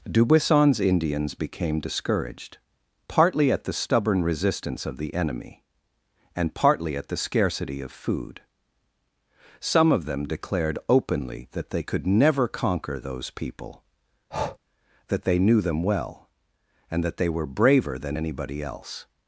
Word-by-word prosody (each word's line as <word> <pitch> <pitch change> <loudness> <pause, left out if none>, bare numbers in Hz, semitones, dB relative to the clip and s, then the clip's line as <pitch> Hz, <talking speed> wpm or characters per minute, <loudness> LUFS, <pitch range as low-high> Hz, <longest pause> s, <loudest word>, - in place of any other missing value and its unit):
Dubuisson's 145 +2 +5
Indians 80 -7 0
became 80 -2 -3
discouraged, - - -4 0.5
partly 155 -4 +4
at - - -1
the - - -3
stubborn 105 -5 +1
resistance 85 -3 -2
of 65 - -6
the 75 +1 -6
enemy, 80 -8 -4 0.7
and 85 -3 -2
partly 80 -4 +2
at 70 - -8
the - - -4
scarcity 70 0 -1
of 65 - -9
food. - - -6 1.2
Some 160 0 +4
of 80 - +2
them 70 -1 -4
declared 80 +1 -3
openly 70 - +1
that - - -7
they - - -3
could - - -4
never 130 +6 +4
conquer 80 -10 -3
those 65 0 -7
people; - - -10 1.3
that - - -2
they 90 -1 +3
knew 110 +4 +5
them 85 -3 -1
well, 105 +1 -3 0.6
and 85 +1 -1
that 85 - -3
they 90 - +1
were 80 -1 -2
braver 75 - +3
than 75 +2 -5
anybody 75 -2 -5
else. 75 -4 -9
85 Hz, 135 wpm, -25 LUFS, 75-105 Hz, 1.3 s, Dubuisson's